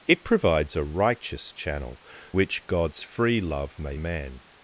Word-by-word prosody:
It 170 +1 +6
provides 80 - +3
a - - +1
righteous 75 +1 0
channel 70 -5 -6 0.3
which 95 +1 +1
God's 85 -4 0
free 120 -1 +2
love 70 -6 -5
may 70 -2 -7
man. 75 -5 -6
80 Hz, 140 wpm, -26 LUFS, 70-95 Hz, 0.3 s, It